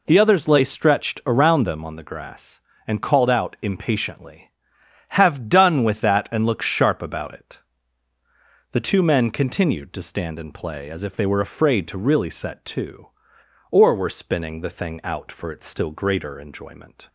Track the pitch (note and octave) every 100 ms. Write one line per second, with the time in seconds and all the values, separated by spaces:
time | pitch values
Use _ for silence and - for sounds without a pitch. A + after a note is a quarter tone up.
0 | - F3 G#3+ F#3+ D3+ D3 C#3 - D#3 C#3
1 | - - - A#2+ D#3 D#3+ F#2 D#2 D#2+ D#2
2 | D#2+ D#2+ D2+ - - - _ _ - G#2+
3 | - C#3+ B2 A#2+ F#2 - G2+ F#2+ - G#2+
4 | - E2 D#2+ D#2 _ _ _ _ _ _
5 | _ - F#3+ C#3+ A2 F3+ F#3 D3+ A2+ G#2
6 | A2 G2+ - A2+ A2+ A2+ - - A#2 F#2+
7 | E2 D#2 D2+ - _ - _ _ _ _
8 | _ _ _ _ _ _ _ B2 - G3
9 | E3+ C#3 A#2 - C3 - F3+ E2 C#2+ -
10 | - - E2+ D#2+ D#2 - E2+ D2 C#2+ E2+
11 | G2 - G2 G2+ G2 - D#3 A2+ E2 F#2
12 | A2+ D3+ E2+ - G#2 - - - D#2 -
13 | - _ _ _ _ _ _ F#3 G#3 G#2+
14 | F2+ - - F2+ D#2+ D#2+ E2+ - E2+ E2
15 | - D#2 - - E2 D2+ - - E2+ D#2
16 | G2 F#2+ D2+ C#2+ D2 - C#2+ D2+ D#2+ _
17 | -